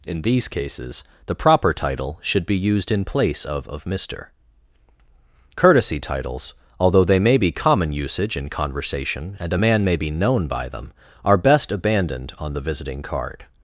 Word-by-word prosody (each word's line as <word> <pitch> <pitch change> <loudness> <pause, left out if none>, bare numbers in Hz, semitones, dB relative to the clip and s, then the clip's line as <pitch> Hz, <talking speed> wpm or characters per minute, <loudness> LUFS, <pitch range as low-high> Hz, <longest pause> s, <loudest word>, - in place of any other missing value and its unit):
In 80 -3 -6
these 125 0 +2
cases 60 -3 -6 0.2
the - - -3
proper - - +5
title 70 +4 -5
should 100 -4 0
be 100 - 0
used 100 0 0
in 100 -3 0
place - - 0
of - - -6
of 75 +1 -11
"Mister". 95 +1 -6 1.2
Courtesy - - +5
titles, 65 +1 -6 0.2
although 95 +1 +6
they 95 +1 +4
may 120 +7 +5
be 95 -9 +2
common 80 0 +2
usage 75 +9 -3
in 70 +1 -6
conversation 70 +5 -4
and 85 -1 -5
a 90 - +1
man 110 0 +4
may 90 -3 +2
be 75 0 -4
known 95 +4 0
by 65 -1 -5
them, 65 - -13 0.3
are 100 - +7
best 140 +10 +4
abandoned 95 -11 -1
on 75 -1 -7
the 75 - -5
visiting 70 -2 -6
card. - - -7
85 Hz, 170 wpm, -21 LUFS, 70-100 Hz, 1.2 s, are